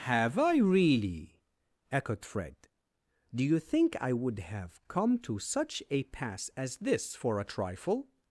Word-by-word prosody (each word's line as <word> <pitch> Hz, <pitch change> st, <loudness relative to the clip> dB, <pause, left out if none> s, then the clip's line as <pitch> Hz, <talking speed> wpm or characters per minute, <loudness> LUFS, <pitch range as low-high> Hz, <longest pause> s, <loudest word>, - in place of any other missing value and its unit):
"Have 115 Hz, -1 st, +3 dB
I 335 Hz, +2 st, +5 dB
really!" 155 Hz, -, +4 dB, 0.5 s
echoed -, -, -2 dB
Fred. -, -, -7 dB, 0.8 s
"Do 125 Hz, -, +1 dB
you 160 Hz, +4 st, +4 dB
think 315 Hz, -, +2 dB
I 125 Hz, -, 0 dB
would 120 Hz, -3 st, -2 dB
have 90 Hz, -2 st, -10 dB
come 235 Hz, +6 st, +2 dB
to 115 Hz, -, -5 dB
such 290 Hz, -, -2 dB
a 140 Hz, -1 st, +1 dB
pass 115 Hz, -9 st, -7 dB
as 130 Hz, -1 st, -5 dB
this 240 Hz, +3 st, -1 dB
for 115 Hz, -5 st, -1 dB
a 100 Hz, -, -4 dB
trifle? 140 Hz, -, -3 dB
130 Hz, 150 wpm, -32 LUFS, -, 0.8 s, I